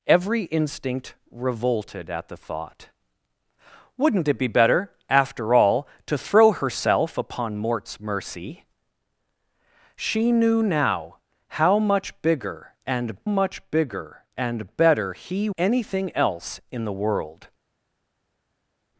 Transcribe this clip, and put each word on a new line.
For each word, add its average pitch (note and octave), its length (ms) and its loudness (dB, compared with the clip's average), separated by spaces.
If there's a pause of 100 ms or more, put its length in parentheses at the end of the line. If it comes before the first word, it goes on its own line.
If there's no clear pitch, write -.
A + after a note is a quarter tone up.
Every F#3 380 2
instinct C#3+ 680 -4 (140)
revolted A2+ 800 -2
at E2 180 -6
the E2+ 100 -12
thought. - 520 -10 (1080)
Wouldn't G#3+ 300 2
it C#3 100 0
be C3 100 -2
better B2 440 4 (180)
after B2+ 440 2
all A#2 340 4 (200)
to D3 100 -2
throw A3 340 6
herself B2 680 0
upon A2+ 400 -4
Mort's A2 420 -4
mercy? G#2 680 -8 (1300)
She A3+ 360 -2
knew A3+ 320 2
now A2 540 0 (320)
how F3+ 280 4
much G3+ 440 0
bigger G#2 520 -2 (120)
and B2 400 -4
much G3 460 -2
bigger G2+ 540 -4 (120)
and A#2 400 -6
better B2 360 2
he G#3 460 -6
anything G3 560 -2
else G#2+ 440 -2 (120)
in A#2 140 -6
the G#2 80 -4
world. F#2+ 560 -4 (1500)